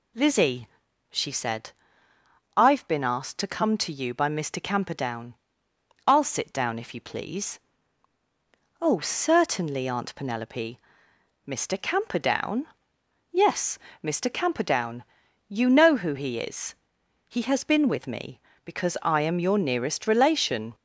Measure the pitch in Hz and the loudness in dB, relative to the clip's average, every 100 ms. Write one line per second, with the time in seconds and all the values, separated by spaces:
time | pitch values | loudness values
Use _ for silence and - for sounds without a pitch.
0 | _ 220 294 269 151 127 113 _ _ _ | _ 2 2 4 2 0 -10 _ _ _
1 | _ - - - 123 110 - _ _ _ | _ -6 -4 -4 -4 -4 -8 _ _ _
2 | _ _ _ _ _ - 247 285 - 151 | _ _ _ _ _ 4 4 4 -2 -2
3 | 131 123 139 - 196 - 214 214 - 139 | 0 -2 -6 -8 -8 -2 0 0 -2 -6
4 | 127 120 147 151 143 - - 196 190 160 | -6 -2 -2 -2 -4 -8 -4 -2 -2 -4
5 | 127 120 120 - _ _ _ _ _ _ | -4 -6 -12 -18 _ _ _ _ _ _
6 | - 285 285 - - - 120 113 120 117 | 4 4 4 -4 -4 -2 -2 -2 -8 -14
7 | - 113 - 175 202 - _ _ _ _ | -10 -10 -6 -6 -8 -10 _ _ _ _
8 | _ _ _ _ _ _ _ _ 330 185 | _ _ _ _ _ _ _ _ 0 2
9 | - - - 330 330 - 165 135 127 123 | 0 -2 4 4 4 0 -2 -2 -2 -4
10 | - - 135 113 113 127 113 120 _ _ | -6 -8 -6 -6 -6 -6 -8 -10 _ _
11 | _ _ _ _ - 135 - 202 - 381 | _ _ _ _ -10 -8 -4 -4 -2 -4
12 | 440 165 135 113 - 226 320 _ _ _ | -2 -2 0 0 -2 -4 -6 _ _ _
13 | _ _ _ 349 415 - - - - - | _ _ _ 4 4 4 -6 -8 -14 -8
14 | 151 151 254 - 349 - 175 127 117 120 | -6 -2 -4 -2 -2 -2 0 0 -2 -10
15 | - _ _ _ _ 202 254 269 330 262 | -16 _ _ _ _ 0 6 8 8 6
16 | 170 143 139 117 - - - - _ _ | 0 -2 -4 -4 -6 -8 -10 -12 _ _
17 | _ _ _ 240 240 269 - 302 285 135 | _ _ _ -4 0 -2 2 2 4 0
18 | - 113 - 120 _ _ - - 180 - | -4 -8 -10 -16 _ _ -12 -4 -2 -2
19 | - 156 156 175 175 208 151 123 127 - | 0 2 2 0 2 2 2 0 -2 -2
20 | - 220 277 311 - 117 110 113 | 2 4 4 4 0 -2 -4 -12